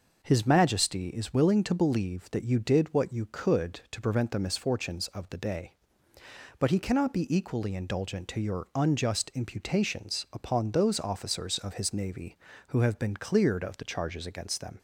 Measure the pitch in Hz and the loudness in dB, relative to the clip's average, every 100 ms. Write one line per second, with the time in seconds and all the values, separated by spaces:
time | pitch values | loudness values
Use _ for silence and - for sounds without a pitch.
0 | _ _ - 131 107 160 165 101 - 95 | _ _ 4 4 6 6 6 2 0 -2
1 | 92 113 110 127 165 208 185 175 165 117 | -4 -6 -2 2 4 4 2 2 2 2
2 | 92 90 - 113 120 123 110 143 160 147 | 0 -6 -6 -4 2 0 4 4 4 0
3 | 127 120 107 - - 127 87 - - - | 0 -4 -6 -2 2 2 0 -10 -14 -4
4 | 113 110 117 104 92 - 135 123 - 87 | 0 2 2 0 -2 -2 -2 -2 -4 -6
5 | - 104 90 90 104 87 - _ _ _ | -8 -10 -10 -6 -4 -6 -8 _ _ _
6 | _ - - - - - 131 185 - 262 | _ -20 -20 -20 -20 -2 2 2 2 2
7 | 277 190 - 175 - 120 104 95 92 95 | 2 -2 0 0 0 -4 -4 -4 -2 -2
8 | 95 95 90 117 104 92 - 131 151 139 | -2 -6 -6 -4 -2 -4 -4 2 2 4
9 | 120 107 - 131 117 - - 190 208 - | 2 0 -4 -6 -6 -8 -2 0 0 -4
10 | - - - - - 120 110 151 214 208 | -8 -8 -8 -12 -2 0 2 2 2 0
11 | 101 98 98 - 92 - 98 - 98 101 | -4 -6 -4 -6 -4 -4 -4 -4 -4 -2
12 | 95 90 85 _ - - - 127 120 107 | -6 -6 -12 _ -20 -20 -2 2 2 2
13 | 110 101 - 208 180 92 92 - - - | -4 -4 2 4 4 2 -4 -8 -8 -4
14 | 82 87 85 90 87 - 85 - | -4 -6 -10 -10 -8 -8 -8 -12